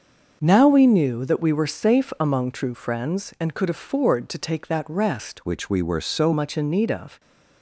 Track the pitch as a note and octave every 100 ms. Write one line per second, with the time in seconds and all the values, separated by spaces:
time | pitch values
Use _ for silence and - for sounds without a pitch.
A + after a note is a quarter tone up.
0 | _ _ _ _ D3+ G3+ C#4+ C#4 C4 G3+
1 | C#3 A#2 C3 E3 D#3+ D3+ D3+ - G#3+ B3+
2 | C4 - D3+ C3+ B2+ - B2+ A#2+ - A#2
3 | C3 F#3+ - - E3 - F3 D#3 - C#4
4 | B3+ B2 A#2+ D3 - D#3+ - D#3+ - E3
5 | G#3+ A#2 - - F2 E2+ - G2 E2+ E2
6 | - - D#3+ D3+ D3 - D3 F3+ A3 -
7 | - - _ _ _ _